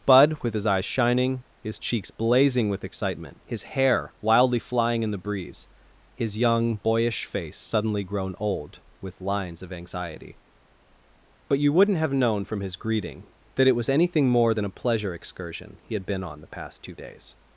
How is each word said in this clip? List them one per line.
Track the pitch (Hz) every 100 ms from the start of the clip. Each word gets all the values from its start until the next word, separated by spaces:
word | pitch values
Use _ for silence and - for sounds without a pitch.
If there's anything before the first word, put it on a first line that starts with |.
Bud | - 127 151 156
with | 120
his | 107
eyes | 104 95
shining, | - - 120 123 127 131 - _
his | 110 -
cheeks | - 117 -
blazing | - 113 123 143 127 107
with | 98
excitement, | 95 - 98 87 78 -
his | - 113
hair | - 135 135 101 71 _
wildly | 107 117 127 120
flying | - 123 117 117
in | 110
the | 101
breeze, | 98 101 82 - - - - _ _
his | - 117 104
young, | 120 117 117 110
boyish | 113 113 117 110
face | - 101 82 -
suddenly | - 110 107 104
grown | 92 98 95 90
old | 104 87 73 - - _
with | 95 -
lines | 95 101 92 85
of | 87
anxiety. | 90 87 90 87 80 - - _ _ _ _ _ _ _ _ _ _ _
But | 143
you | 143
wouldn't | 156 202 170
have | 156
known | 135 123 107
from | 98 104
his | 98 90
greeting | 113 110 87 71 - _ _
that | - 131
it |
was | 120 117
anything | 139 175 156 131
more | 123 117
than | 110 101
a |
pleasure | - 123 117 101 85
excursion | - - 85 82 - -
he | - 107
had | 95
been | 95
on | 87 76
the | 78
past | - 76 -
two | -
days. | 80 69 50 - - _